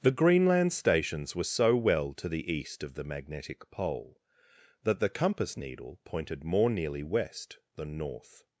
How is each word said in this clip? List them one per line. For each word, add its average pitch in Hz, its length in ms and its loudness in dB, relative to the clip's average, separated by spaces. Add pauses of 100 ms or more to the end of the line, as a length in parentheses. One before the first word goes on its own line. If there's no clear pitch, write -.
The 131 80 6
Greenland 180 600 6
stations 80 640 0
were 85 80 -2
so 117 320 4
well 82 380 2
to - 140 -8
the 82 240 -4
east 73 300 -6
of 71 140 -10
the 71 80 -8
magnetic 73 680 -10
pole 65 500 -6 (600)
that 107 180 0
the 101 100 2
compass 170 460 -2
needle 65 500 -12
pointed 78 380 -6
more 98 280 4
nearly 76 320 -2
west 90 560 -6 (160)
than 76 240 -8
north. 69 440 -10 (160)